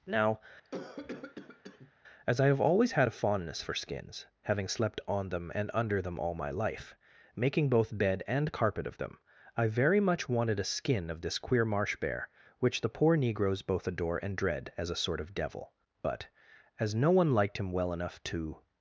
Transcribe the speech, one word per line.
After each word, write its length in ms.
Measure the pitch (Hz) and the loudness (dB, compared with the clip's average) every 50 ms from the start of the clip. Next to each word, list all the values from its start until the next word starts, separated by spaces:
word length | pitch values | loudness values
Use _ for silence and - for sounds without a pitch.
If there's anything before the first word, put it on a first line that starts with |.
| _ | _
Now, 340 | 95 101 110 107 110 110 - - - - - _ _ - - 269 - - - - - - - 269 262 - - - - - _ _ - - _ - - _ _ _ - - - - | -2 0 2 2 2 2 -2 -8 -20 -20 -20 _ _ -12 -10 -10 -12 -14 -14 -12 -12 -12 -12 -12 -16 -16 -18 -20 -20 -20 _ _ -20 -20 _ -20 -20 _ _ _ -20 -20 -6 -2
as 140 | - 120 123 | 0 2 4
I 60 | 135 | 6
have 140 | 139 143 139 | 4 6 6
always 320 | - 151 175 208 247 233 | 4 4 6 4 4 4
had 160 | - 156 131 | 4 4 2
a 60 | 123 | 2
fondness 500 | - - - 104 104 98 85 80 73 - | 2 0 0 0 2 0 -2 -6 -8 -8
for 140 | - - 76 | -6 -6 -6
skins 520 | - - - 71 65 - - - - - _ _ _ _ | -6 -6 -6 -8 -8 -8 -12 -16 -16 -16 _ _ _ _
having 200 | - 104 101 98 | -2 -2 -2 -2
slept 340 | 92 - - 113 104 - - - | -4 -2 0 0 0 -2 -6 -4
on 220 | - 98 101 98 95 | -2 -2 -2 -2 -2
them 240 | 92 87 87 82 - | -4 -4 -4 -4 -4
and 160 | 104 104 101 | -4 -4 0
under 300 | - 110 117 110 101 98 | -2 -2 0 0 0 -2
them 160 | 87 92 87 62 | -2 -2 -4 -4
all 160 | - 87 85 | -4 -4 -4
my 160 | 82 73 73 | -4 -4 -4
life, 460 | 69 92 110 104 - - - - - _ _ _ _ - - _ _ | -2 -2 -2 -2 -4 -6 -14 -18 -20 _ _ _ _ -20 -20 _ _
making 320 | - 117 139 - 170 151 135 | -2 -2 0 2 2 2 4
both 280 | 123 113 110 - 113 | 4 4 4 2 0
bed 280 | 98 104 95 95 95 - | 0 2 2 2 0 -2
and 260 | - 120 143 151 156 | -2 -2 0 0 -2
carpet 340 | - - 117 107 - - 71 | 0 2 0 2 2 -2 -6
of 120 | - - - | -6 -6 -6
them 200 | 65 - - - _ _ _ - - - _ | -8 -8 -8 -16 _ _ _ -20 -20 -8 _
I 100 | - 117 | 0 0
very 340 | 110 107 120 127 156 190 208 | 2 2 2 4 4 4 4
much 280 | 202 190 175 165 - - | 4 2 0 0 -2 -2
wanted 320 | 120 117 117 113 107 98 | 0 0 2 0 0 0
a 140 | 95 - - | -2 -4 -4
skin 360 | - _ - 131 98 85 82 | -4 _ 0 0 0 0 -4
of 100 | 82 82 | -6 -4
this 200 | 85 82 - - | -4 -4 -4 -4
queer 240 | - - 127 120 113 | -2 2 2 2 4
marsh 320 | 110 104 101 104 - - | 2 2 0 0 -2 -2
bear 320 | - - 73 62 62 - - _ - - - _ _ | -2 -2 -2 -2 -4 -8 -10 _ -20 -20 -20 _ _
which 200 | 123 123 - - | 0 0 0 0
the 80 | - 113 | -4 -4
poor 280 | - - 156 160 170 | 0 2 4 4 6
negroes 460 | 156 131 120 107 104 104 98 98 95 | 4 4 2 2 2 0 0 0 -2
both 260 | - - 95 87 - 101 | 0 -2 -2 0 0 -4
adore 320 | 90 80 87 82 87 - | -2 -2 -2 -2 -2 -2
and 140 | - 101 98 | -4 -4 -4
dread 360 | 85 95 92 78 65 64 - - - | 0 0 0 0 -2 -6 -10 -8 -6
as 100 | 90 87 | -4 -4
a 80 | 85 | -2
sort 240 | - - - 82 78 | -4 -2 -2 -4 -4
of 140 | 78 78 98 | -6 -6 -4
devil. 380 | - 78 69 - 52 50 - _ _ _ _ _ _ | -4 -4 -4 -6 -10 -14 -14 _ _ _ _ _ _
But, 280 | - 73 60 - - - _ _ _ - - - _ _ _ - | -4 -4 -4 -4 -10 -18 _ _ _ -20 -20 -20 _ _ _ -4
as 160 | 117 107 104 | -2 0 0
no 160 | 113 131 160 | 2 4 4
one 220 | 185 185 175 156 | 6 6 4 4
liked 260 | 127 104 101 101 - - | 4 4 2 2 0 -4
him 140 | 101 92 | -4 -2
well 200 | 90 90 90 90 | 0 0 0 0
enough 300 | 87 85 87 87 - - _ | -2 -4 -4 -6 -8 -10 _
to 380 | - - 85 80 78 76 - _ _ _ _ | -6 -4 -4 -4 -4 -8 -12 _ _ _ _